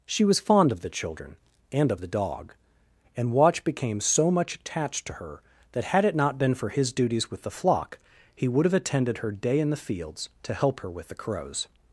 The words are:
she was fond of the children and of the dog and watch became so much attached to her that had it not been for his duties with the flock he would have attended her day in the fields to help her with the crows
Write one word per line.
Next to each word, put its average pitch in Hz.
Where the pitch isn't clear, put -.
she -
was 196
fond 190
of 92
the 92
children 76
and 139
of 95
the 92
dog 90
and 120
watch 151
became 117
so 160
much 175
attached -
to -
her 76
that -
had 196
it 185
not 143
been 131
for 113
his 127
duties 117
with 95
the 104
flock 123
he 131
would 135
have 180
attended 131
her 107
day 123
in 151
the 147
fields 82
to 110
help 135
her 92
with 85
the -
crows 73